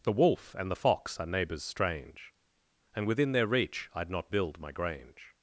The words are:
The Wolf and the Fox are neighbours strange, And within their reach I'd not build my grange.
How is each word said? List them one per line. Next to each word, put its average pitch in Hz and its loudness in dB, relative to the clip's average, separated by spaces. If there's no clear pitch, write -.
The 117 2
Wolf 123 4
and 92 -2
the 92 0
Fox - 0
are 85 -4
neighbours 85 -2
strange, - -4
And 107 0
within 131 2
their 120 4
reach 113 0
I'd 85 -4
not 90 -4
build 90 0
my 76 -10
grange. 78 -6